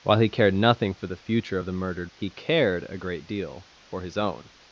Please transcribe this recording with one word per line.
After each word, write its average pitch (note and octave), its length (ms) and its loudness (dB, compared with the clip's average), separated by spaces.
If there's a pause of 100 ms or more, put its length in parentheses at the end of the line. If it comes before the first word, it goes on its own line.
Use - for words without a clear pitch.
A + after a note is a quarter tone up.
While G#2 160 4
he A2+ 100 6
cared G#2 240 4
nothing G#2 400 4
for F#2+ 140 -8
the F2+ 80 -6
future A2 440 -2
of F2+ 80 -2
the F#2 80 -6
murdered F2+ 420 -6
he G2 160 -6
cared A2 580 0
a G2 100 -10
great F2 300 -8
deal F#2 380 -8 (240)
for F#2 120 -8
his F2+ 140 -10
own. G2+ 340 -4 (220)